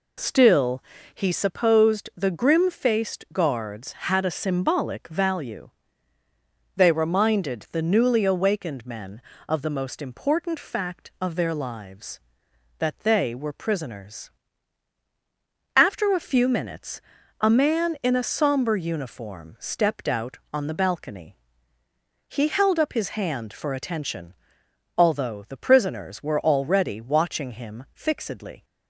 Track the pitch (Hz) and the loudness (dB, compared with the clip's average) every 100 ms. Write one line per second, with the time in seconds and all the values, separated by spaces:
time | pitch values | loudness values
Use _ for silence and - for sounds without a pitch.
0 | _ - - - 247 160 123 127 _ - | _ -10 -2 6 8 8 2 -4 _ -20
1 | - - 190 170 196 - 226 220 220 214 | -20 -4 -2 0 -2 0 4 6 6 4
2 | - - 196 170 247 330 370 - 240 220 | -6 -2 -2 2 2 4 2 0 0 0
3 | 226 - - - 160 120 107 104 127 - | -4 -10 -6 0 0 0 -4 -8 -12 -10
4 | - 190 185 - 202 180 202 349 147 101 | -2 0 0 -4 -2 0 0 0 -2 -6
5 | - 165 190 185 131 95 - _ _ _ | -6 -2 0 -2 -6 -10 -14 _ _ _
6 | _ _ _ _ _ _ _ - 180 156 | _ _ _ _ _ _ _ 4 4 4
7 | 160 185 220 214 151 117 - 165 165 208 | 2 2 2 2 -2 -8 -6 -2 2 4
8 | 247 233 196 185 190 208 175 135 113 113 | 4 2 2 2 0 0 -4 -8 -8 -8
9 | 95 104 - - - 156 156 143 135 - | -8 -12 -18 -20 -4 -2 0 -4 -4 -6
10 | 135 - 277 320 - 330 - 208 180 - | -12 -6 -2 0 -2 -8 -6 -6 -6 -8
11 | - _ 185 165 165 156 131 113 95 95 | -20 _ -4 -2 -2 -2 -4 -8 -12 -14
12 | - - _ _ _ _ _ _ 156 - | -16 -18 _ _ _ _ _ _ -6 -2
13 | 214 220 127 123 147 - - 190 139 101 | 0 2 0 -4 -8 -6 -4 -4 -4 -10
14 | 98 - - _ _ _ _ _ _ _ | -14 -16 -18 _ _ _ _ _ _ _
15 | _ _ _ _ _ _ _ - 339 - | _ _ _ _ _ _ _ 4 4 2
16 | 415 370 - 254 254 226 107 80 - - | 0 0 2 2 2 0 -2 -10 -12 -16
17 | _ _ _ _ 220 233 285 320 339 320 | _ _ _ _ 4 4 4 2 -2 -2
18 | 254 254 254 - 294 285 226 208 165 160 | 0 0 -2 0 2 2 0 0 -2 -4
19 | 131 - 110 90 82 - - - 214 - | -6 -8 -10 -10 -12 -14 -12 -2 -2 0
20 | - 120 120 - _ 151 147 160 190 180 | -2 -2 -4 -10 _ -6 -4 0 0 0
21 | - 98 85 - _ _ _ _ _ _ | -6 -12 -14 -20 _ _ _ _ _ _
22 | _ _ _ - 302 - 392 330 302 247 | _ _ _ -2 0 2 2 2 0 -2
23 | 196 - 185 131 110 - 151 131 - 165 | -4 -4 -2 -4 -6 -6 -6 -6 -6 -6
24 | 143 101 85 - _ _ _ _ _ - | -6 -10 -14 -20 _ _ _ _ _ 4
25 | 170 143 123 104 104 135 - 262 196 113 | 4 4 -4 -6 -10 -10 6 6 6 -6
26 | 82 104 147 151 156 143 135 196 151 107 | -10 -8 -2 0 2 2 2 0 0 -4
27 | 117 151 170 - 131 117 113 110 - _ | 0 0 2 -4 -6 -8 -10 -10 -14 _
28 | - 302 - 120 101 73 _ _ | -4 -4 -6 -10 -10 -14 _ _